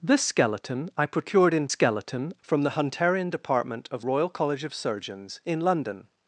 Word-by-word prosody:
This 275 Hz, +9 st, +5 dB
skeleton 125 Hz, -, 0 dB
I 150 Hz, -, +4 dB
procured 175 Hz, +3 st, +4 dB
in 155 Hz, -3 st, +1 dB
skeleton 125 Hz, -, 0 dB
from 150 Hz, -3 st, +1 dB
the 145 Hz, -, +2 dB
Hunterian 175 Hz, +6 st, +1 dB
department 125 Hz, -7 st, -2 dB
of 125 Hz, -, -6 dB
Royal 140 Hz, +7 st, +1 dB
College 145 Hz, -5 st, -2 dB
of 155 Hz, -2 st, -7 dB
Surgeons 100 Hz, -1 st, -6 dB
in 165 Hz, -1 st, -1 dB
London. 155 Hz, -, -1 dB
145 Hz, 165 wpm, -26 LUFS, 125-170 Hz, -, This